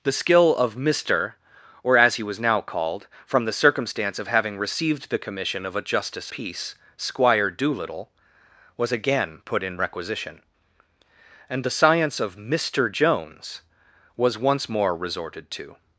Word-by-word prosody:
The 135 - +1
skill 175 +4 +6
of 120 -3 0
Mister, 145 +4 0 0.5
or, 125 +1 +4
as 120 -2 +8
he 115 - -5
was 105 0 -7
now 115 -2 +3
called, 80 -3 -5 0.2
from 130 -4 +1
the 110 - -2
circumstance 110 -7 +2
of - - -7
having 110 -3 +1
received 150 +9 -2
the - - 0
commission 95 -2 -5
of - - -7
a - - -1
justice - - -4
peace, - - -8 0.2
Squire 115 -7 +3
Doolittle, 140 +8 -4 0.7
was 120 +1 -2
again 120 - -1
put - - -2
in 95 -1 -6
requisition; 95 - -5 1.1
and 130 0 -4
the 130 - -1
science 155 -3 +4
of 100 -2 -4
Mister 130 +1 -1
Jones 100 - -1 0.5
was 120 -2 +1
once 140 +2 +1
more 105 -5 0
resorted 85 +1 -8
to. - - -10
120 Hz, 150 wpm, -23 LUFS, 105-135 Hz, 1.1 s, as